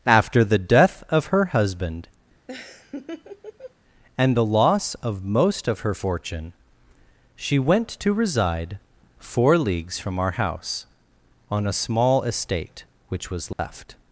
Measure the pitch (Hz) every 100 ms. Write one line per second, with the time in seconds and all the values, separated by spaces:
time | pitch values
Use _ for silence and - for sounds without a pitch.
0 | - 113 - 120 104 104 92 120 185 -
1 | - 160 - 196 190 117 104 90 87 82
2 | - _ _ _ - 254 - - _ 285
3 | 262 330 - 403 415 _ 523 _ _ _
4 | _ - 131 117 110 107 131 202 - -
5 | 120 98 98 110 185 - - 107 107 95
6 | 95 87 - 82 80 _ _ _ _ _
7 | _ _ _ - - 143 131 202 226 -
8 | 202 208 220 127 92 82 82 98 _ _
9 | _ _ - - 123 170 117 87 85 -
10 | 101 92 92 90 98 80 - - - _
11 | _ _ _ _ _ 104 101 95 - 113
12 | 123 131 120 - - 90 - - - _
13 | _ 92 - 90 - - - - - -
14 | _